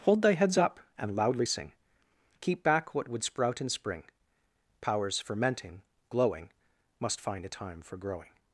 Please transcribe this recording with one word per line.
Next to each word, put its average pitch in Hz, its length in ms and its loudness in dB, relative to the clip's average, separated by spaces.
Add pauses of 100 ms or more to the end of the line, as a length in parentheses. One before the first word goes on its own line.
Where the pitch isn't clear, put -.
"Hold 214 180 6
thy 214 120 6
heads 185 240 4
up, - 220 2 (180)
and 104 180 -4
loudly 120 300 2
sing! 73 300 -4 (680)
Keep 180 220 -2
back 160 300 2
what 135 160 -4
would 117 140 -6
sprout - 380 -2
in 131 80 -4
spring; 90 360 -6 (720)
Powers 104 400 -2
fermenting, 104 680 -4 (260)
glowing, 101 420 0 (480)
Must 113 220 -4
find 95 240 -6
a 95 40 -10
time 87 320 -10
for - 160 -14
growing. 92 380 -8 (180)